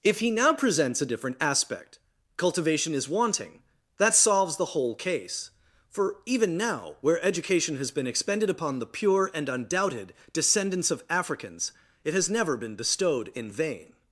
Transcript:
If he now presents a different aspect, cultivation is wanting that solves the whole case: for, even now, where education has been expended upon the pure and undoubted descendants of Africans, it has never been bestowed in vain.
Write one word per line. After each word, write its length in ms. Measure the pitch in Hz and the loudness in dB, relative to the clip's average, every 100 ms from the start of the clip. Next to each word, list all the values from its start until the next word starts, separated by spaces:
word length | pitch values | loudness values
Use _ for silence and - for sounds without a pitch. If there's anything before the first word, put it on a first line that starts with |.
If 160 | 214 - | 2 2
he 120 | 233 | 0
now 220 | 220 277 | 4 2
presents 440 | 302 262 156 135 123 | 4 2 2 2 0
a 60 | |
different 320 | 135 113 131 127 | -4 -4 -6 -2
aspect, 600 | 147 135 - 92 - - _ _ _ | 0 0 0 -6 -12 -20 _ _ _
cultivation 600 | - 175 175 160 156 165 | -2 0 2 0 0 0
is 120 | 143 131 | -2 -2
wanting 540 | 190 233 180 98 - _ _ _ - | 0 0 0 -6 -16 _ _ _ 0
that 160 | 214 | 4
solves 420 | 220 220 196 190 - | 6 6 4 2 0
the 160 | 170 | -2
whole 220 | 160 123 | 0 -2
case: 560 | 113 180 156 90 - - _ _ _ _ | -2 -4 -4 -6 -10 -12 _ _ _ _
for, 260 | - 190 196 | -2 -2 -2
even 320 | - 247 208 170 | -4 2 2 2
now, 400 | 233 147 85 - | -2 -2 -8 0
where 200 | 139 170 | 2 4
education 580 | 185 170 - 180 165 139 | 2 0 2 2 2 -4
has 120 | 131 | -4
been 160 | - 127 | -4 -2
expended 420 | - - 208 208 | -2 -2 0 0
upon 300 | - 156 131 | 0 -2 -4
the 80 | 113 | -6
pure 420 | - 208 190 185 | 0 2 4 2
and 140 | 160 139 | -2 -4
undoubted 680 | 127 110 180 196 123 92 - - | -4 -2 0 0 -2 -12 -18 -6
descendants 600 | 165 - 214 196 185 160 | -2 2 2 0 -2 -2
of 100 | 147 - | -4 -2
Africans, 600 | 175 175 147 101 85 - _ _ _ | -2 -2 -8 -8 -10 -10 _ _ _
it 100 | 156 | -2
has 160 | 185 170 | -2 0
never 260 | 226 185 123 | 0 0 -2
been 200 | 113 104 | -4 -6
bestowed 560 | 113 - 180 135 107 | -4 0 0 0 -4
in 160 | 123 110 | -8 -8
vain. 440 | 101 160 98 78 _ _ | -4 -4 -4 -14 _ _